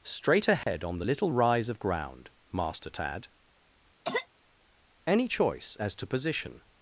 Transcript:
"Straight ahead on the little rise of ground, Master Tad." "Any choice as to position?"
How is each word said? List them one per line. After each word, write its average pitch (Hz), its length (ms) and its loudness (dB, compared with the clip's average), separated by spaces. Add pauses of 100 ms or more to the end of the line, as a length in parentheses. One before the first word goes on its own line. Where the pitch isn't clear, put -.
"Straight - 440 2
ahead 107 360 2
on 87 140 -2
the 85 80 -2
little 143 300 0
rise 120 380 4
of 113 120 -6
ground, 71 500 -4 (220)
Master 82 380 -2
Tad." 80 380 -6 (1800)
"Any 220 200 4
choice 92 500 0
as 104 180 -2
to 98 120 -8
position?" 131 540 -4 (200)